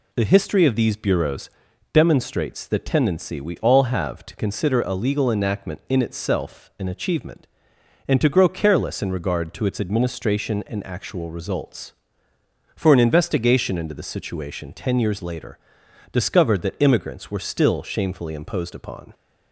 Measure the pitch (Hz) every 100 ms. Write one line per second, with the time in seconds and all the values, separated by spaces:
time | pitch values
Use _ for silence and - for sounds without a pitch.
0 | _ - 104 190 - 202 156 110 110 101
1 | 101 92 76 69 - _ _ _ _ 156
2 | 165 143 - - 76 - - 101 - 90
3 | 107 82 - 76 76 87 113 131 127 117
4 | 71 60 - - 107 - 151 127 90 95
5 | 123 143 131 110 98 101 - 76 _ 131
6 | 123 - - 98 69 - _ _ 92 92
7 | - 165 - - _ _ _ _ _ _
8 | - 131 147 180 180 - 208 170 82 -
9 | 98 92 90 87 82 - 104 - 90 110
10 | 123 - 113 104 - 104 - 107 - 90
11 | - 90 82 85 90 90 - - - _
12 | _ _ _ _ _ _ _ _ 156 135
13 | 120 160 - 139 117 127 - 87 80 71
14 | - 98 - 82 71 - 69 - - 123
15 | 110 101 87 82 58 - _ _ _ _
16 | - 127 - 180 135 98 92 - 143 113
17 | 78 65 - 101 - - 143 80 - -
18 | 98 - 80 78 71 95 85 71 - 60
19 | - - _ _ _